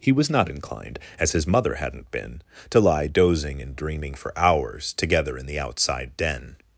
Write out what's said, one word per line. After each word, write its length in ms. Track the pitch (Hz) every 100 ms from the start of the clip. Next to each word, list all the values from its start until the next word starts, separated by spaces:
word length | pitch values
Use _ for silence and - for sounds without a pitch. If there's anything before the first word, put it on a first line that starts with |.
He 100 | -
was 200 | 135 147
not 180 | 143 -
inclined, 480 | 71 - 52 52 - - -
as 140 | 82
his 120 | 87
mother 300 | 80 123 110
hadn't 340 | - 65 58 -
been, 320 | 58 50 60 - - -
to 80 | 117
lie 260 | 101 76
dozing 580 | 73 73 90 82 73 69
and 140 | 64
dreaming 400 | 67 76 78 73
for 220 | 71 - -
hours 540 | 87 80 60 - -
together 440 | - 80 82 71 64
in 80 |
the 140 | 65 73
outside 560 | 65 - - 64 62
den. 400 | - 80 67 62 64 _